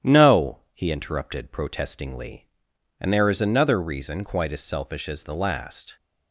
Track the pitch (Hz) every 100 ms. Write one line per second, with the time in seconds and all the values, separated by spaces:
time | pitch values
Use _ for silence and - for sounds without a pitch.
0 | 131 151 147 101 69 - _ _ 87 73
1 | - 76 - 71 60 - 73 - 73 -
2 | 69 64 58 - _ _ _ _ _ _
3 | 92 104 104 95 104 120 147 107 82 69
4 | 67 78 98 92 78 73 - 76 67 73
5 | - 73 - 78 98 69 57 - - -
6 | _ _ _